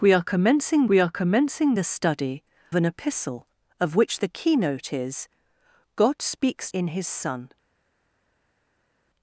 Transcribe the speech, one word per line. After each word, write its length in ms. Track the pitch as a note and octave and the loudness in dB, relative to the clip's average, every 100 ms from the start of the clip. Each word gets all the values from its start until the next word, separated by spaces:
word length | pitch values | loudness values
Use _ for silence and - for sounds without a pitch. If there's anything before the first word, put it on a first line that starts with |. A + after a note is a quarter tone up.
We 120 | G3+ | 6
are 100 | F#3 | 4
commencing 640 | E3+ F#3 G3 D4 - D#4 A#3+ | 2 2 4 2 2 2 4
we 120 | G3 | 4
are 100 | F3 | 2
commencing 640 | - F3+ G#3+ D4 - D4+ | 0 0 2 0 0 0
the 80 | A3 | 2
study 600 | F3 - E3+ D3 C3+ C3+ _ _ _ | -2 -2 -2 -2 -4 -6 _ _ _
an 100 | F3 | 0
Epistle 640 | E3+ - D4 - - B2 _ _ _ _ | 0 -2 -6 -6 -8 -10 _ _ _ _
of 140 | D#3 | 0
which 240 | E3+ A#3 - | 2 0 0
the 100 | F#3+ | -6
keynote 640 | - E4 D4+ E3 C3+ - | -2 0 2 0 -2 -6
is, 340 | C#3 B2+ C#3 - _ _ _ _ _ _ | -6 -6 -10 -16 _ _ _ _ _ _
God 260 | - A3+ D4 | 2 2 2
speaks 480 | - - C4 - - | -8 -2 -2 -2 -8
in 180 | F#3 F3 | -4 -4
His 180 | E3+ F3 | -4 -8
Son. 440 | - D#3 B2+ B2 _ _ _ _ _ _ _ _ _ _ _ _ _ _ _ _ _ | -8 -6 -8 -12 _ _ _ _ _ _ _ _ _ _ _ _ _ _ _ _ _